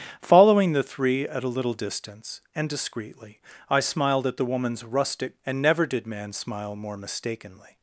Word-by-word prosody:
Following 195 -1 +8
the 140 -2 +2
three 130 +1 -1
at 130 - -6
a 130 - -2
little 120 -1 -2
distance, 105 0 -8
and 155 0 -3
discreetly, 110 -6 -8 0.3
I 140 - +4
smiled 140 -1 0
at 130 - -2
the 130 - 0
woman's 125 -2 -3
rustic; 130 +2 -3
and 135 0 -4
never 160 +4 +4
did 125 -7 -4
man 105 -2 -9
smile 105 0 -7
more 105 0 -9
mistakenly. 100 0 -9
125 Hz, 170 wpm, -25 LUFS, 105-140 Hz, 0.3 s, Following